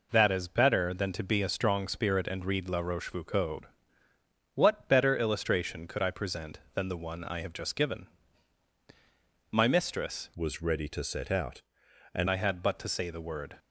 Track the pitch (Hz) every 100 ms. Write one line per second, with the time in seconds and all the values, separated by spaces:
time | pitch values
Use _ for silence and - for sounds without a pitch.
0 | _ 113 104 95 90 - 135 107 90 90
1 | 98 92 98 107 95 - 110 101 98 -
2 | 104 95 90 95 92 95 90 87 87 85
3 | - 90 - 101 82 76 - _ _ _
4 | _ _ _ _ _ - 190 208 - 131
5 | 135 135 113 107 - 95 87 82 85 -
6 | 95 - 98 85 78 - - - 95 87
7 | 82 85 82 85 85 - - - 147 98
8 | 95 _ _ _ _ _ _ _ - -
9 | _ _ _ _ _ 110 113 165 - 98
10 | 76 - - - 80 - 82 78 76 -
11 | 71 - 65 95 67 - _ _ _ -
12 | - - 90 95 104 90 98 - - -
13 | 87 82 82 78 73 - _